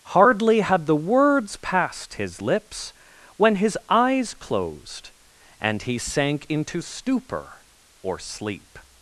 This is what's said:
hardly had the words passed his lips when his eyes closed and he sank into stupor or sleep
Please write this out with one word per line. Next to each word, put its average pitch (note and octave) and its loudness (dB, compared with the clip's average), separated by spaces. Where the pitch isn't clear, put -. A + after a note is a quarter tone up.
hardly A3+ 6
had F3 0
the D#3 4
words B3 2
passed - -4
his F#2+ -6
lips - -4
when G#3+ 4
his G3+ 0
eyes B3 2
closed - -6
and G#2+ -4
he B2 -4
sank C#3+ -4
into D#3 -6
stupor - -8
or F2+ -4
sleep - -12